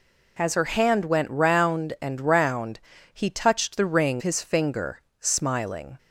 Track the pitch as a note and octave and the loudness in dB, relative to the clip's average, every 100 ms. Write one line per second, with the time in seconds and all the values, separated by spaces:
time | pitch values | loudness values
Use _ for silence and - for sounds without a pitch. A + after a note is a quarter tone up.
0 | _ _ _ - E3+ E3+ D#3+ G#3+ A#3 A3 | _ _ _ -4 -2 0 0 2 2 2
1 | D#3+ D#3+ D3 C3+ D#3+ E3+ E3+ D#3+ D#3 - | 2 0 0 2 4 4 4 0 -4 -6
2 | C#3 C3 C#3 E3+ D3 B2 A2+ A2+ - - | -8 -4 2 4 4 -2 -6 -10 -18 -20
3 | - - G3+ - A#3 A3 - - G3 D#3+ | -20 -6 -6 2 2 2 -4 -2 0 2
4 | D3 B2+ F3+ E3 - E3 D3+ A#2 D#2 - | 2 0 -2 -4 -2 0 0 -2 -6 -10
5 | _ _ - - C#3 B2+ G#2 F2+ C#2 C3 | _ _ -4 -2 -2 -2 -4 -8 -12 -18
6 | _ | _